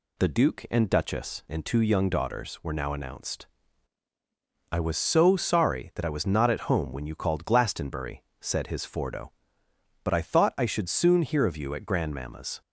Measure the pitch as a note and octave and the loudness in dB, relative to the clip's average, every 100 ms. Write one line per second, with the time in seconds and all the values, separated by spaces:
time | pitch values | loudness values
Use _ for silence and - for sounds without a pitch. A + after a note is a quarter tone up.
0 | _ _ F2+ D2 C3+ - - A#2+ A2 F2 | _ _ 0 4 2 2 -2 0 4 2
1 | - C2 - - - D#2+ - A#2 A2 G2 | 2 -6 -6 -14 -6 -6 0 2 4 4
2 | F#2+ E2 B1+ G#1+ A#1+ - D#2+ D#2 C#2+ C#2+ | 2 0 -2 -6 -10 -8 -4 -2 -2 -4
3 | C2 C2 - - - _ _ _ _ _ | -6 -10 -10 -12 -14 _ _ _ _ _
4 | _ _ _ _ _ _ _ E2+ E2 D#2+ | _ _ _ _ _ _ _ -2 0 -2
5 | - D#3+ F3+ F#3+ - E3+ C3 B1+ - - | 0 4 4 4 0 2 2 0 -6 -6
6 | D#2+ D2+ F#2+ G#2 A#2+ G#2+ - A#2+ C#2 C2+ | -4 -2 0 2 4 0 0 0 0 -6
7 | D2+ D#2 F2 D#2 - A#2+ A#2+ - C#2+ C2+ | -8 -4 -2 -2 2 2 2 -2 -6 -6
8 | B1+ G#1 _ _ - D#2+ C#2 D#2 - E2 | -8 -10 _ _ -4 -4 -2 -6 -6 -6
9 | C2 G#1 A#1 _ _ _ _ _ _ _ | -4 -6 -12 _ _ _ _ _ _ _
10 | - F2 - D#3+ G3 - B2 - F2+ - | -2 -2 2 2 2 0 -2 -2 -4 2
11 | F3 F3 D#3+ D3+ G#2+ D#2 C#2 C#2+ - F2+ | 4 4 2 2 0 0 -4 -6 -2 0
12 | D#2 C#2+ A#1+ A1+ - - _ | 0 -4 -8 -10 -12 -12 _